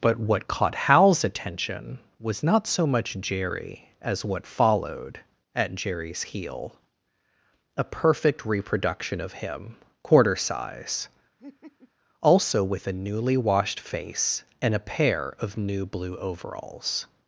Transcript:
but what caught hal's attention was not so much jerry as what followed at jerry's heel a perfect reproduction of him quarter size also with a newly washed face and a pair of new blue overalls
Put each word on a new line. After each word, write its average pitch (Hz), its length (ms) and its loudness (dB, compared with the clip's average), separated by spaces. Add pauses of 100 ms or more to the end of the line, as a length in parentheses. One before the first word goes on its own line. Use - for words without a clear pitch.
but 113 180 4
what 104 280 0
caught - 280 0
hal's 175 480 6
attention 104 760 -6 (200)
was 110 240 -4
not 214 240 2
so - 200 0
much 123 320 0
jerry 92 720 -4 (120)
as 107 240 -4
what 95 220 -2
followed 80 720 2 (360)
at 98 200 0
jerry's 85 480 -6
heel 69 520 -8 (1000)
a 139 80 0
perfect - 600 2
reproduction 98 760 -2
of 82 140 -6
him 95 420 -8 (260)
quarter 110 340 8
size - 760 -6 (1120)
also 147 420 4
with 95 220 -4
a 98 60 -2
newly 104 440 -2
washed 101 420 2
face - 680 -6 (180)
and 113 120 2
a 104 60 0
pair 82 580 -2
of 101 200 -6
new 98 260 -2
blue 90 320 -6
overalls - 880 -8 (220)